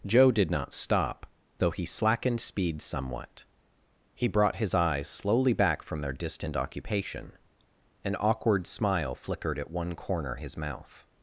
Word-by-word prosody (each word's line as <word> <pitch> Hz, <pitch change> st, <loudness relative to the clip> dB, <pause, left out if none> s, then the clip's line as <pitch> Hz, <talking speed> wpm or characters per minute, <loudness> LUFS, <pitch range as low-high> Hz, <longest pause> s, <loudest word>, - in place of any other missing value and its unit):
Joe 130 Hz, +6 st, +7 dB
did 100 Hz, -8 st, +2 dB
not -, -, -1 dB
stop, -, -, +1 dB, 0.3 s
though -, -, +3 dB
he -, -, -5 dB
slackened 115 Hz, +2 st, +2 dB
speed 85 Hz, -9 st, -1 dB
somewhat. 65 Hz, -2 st, -4 dB, 0.7 s
He 120 Hz, -, 0 dB
brought 105 Hz, -2 st, +2 dB
his 110 Hz, -4 st, -1 dB
eyes 80 Hz, -6 st, +2 dB
slowly 120 Hz, +5 st, +3 dB
back 95 Hz, -8 st, +2 dB
from 75 Hz, -, -6 dB
their 70 Hz, -2 st, -3 dB
distant 65 Hz, -, -2 dB
occupation; 100 Hz, -3 st, -4 dB, 0.7 s
an 100 Hz, 0 st, -1 dB
awkward 105 Hz, -3 st, +2 dB
smile 90 Hz, -, +1 dB
flickered -, -, -5 dB
at 75 Hz, -, -7 dB
one 85 Hz, 0 st, -4 dB
corner 80 Hz, -7 st, -4 dB
his -, -, -7 dB
mouth. 75 Hz, -3 st, -8 dB
95 Hz, 150 wpm, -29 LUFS, 75-110 Hz, 0.7 s, Joe